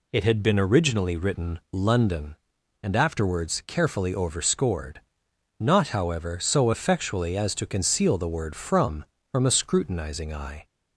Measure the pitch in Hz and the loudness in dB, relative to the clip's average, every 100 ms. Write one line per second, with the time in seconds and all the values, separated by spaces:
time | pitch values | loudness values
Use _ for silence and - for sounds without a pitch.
0 | _ 123 92 110 104 101 95 131 160 110 | _ 0 2 2 2 2 6 4 4 0
1 | 90 85 95 90 85 85 _ 95 101 120 | 0 -2 -2 -2 -4 -6 _ -2 2 4
2 | 110 82 76 76 _ _ _ _ 101 101 | 4 0 -6 -14 _ _ _ _ -2 0
3 | 160 - 98 90 82 - - - 170 - | 0 0 0 0 -4 -6 -6 -2 0 0
4 | 92 98 87 85 - - 131 113 67 - | -2 -2 -4 -2 -2 0 0 -2 -6 -16
5 | _ _ _ _ _ _ 113 196 156 104 | _ _ _ _ _ _ 2 4 2 0
6 | 87 85 85 87 - 151 117 113 - 180 | 0 -2 -4 -4 0 2 4 2 0 0
7 | - 98 85 92 104 - 107 101 90 - | -2 -2 -2 0 -2 -4 -4 -2 0 2
8 | 196 120 87 82 80 78 - 190 110 76 | 2 2 -2 -4 -6 -8 0 2 2 -4
9 | - _ _ 131 127 - - 185 170 87 | -12 _ _ 0 2 2 2 0 0 -4
10 | 78 76 78 76 69 73 - _ _ | -4 -6 -6 -8 -8 -12 -18 _ _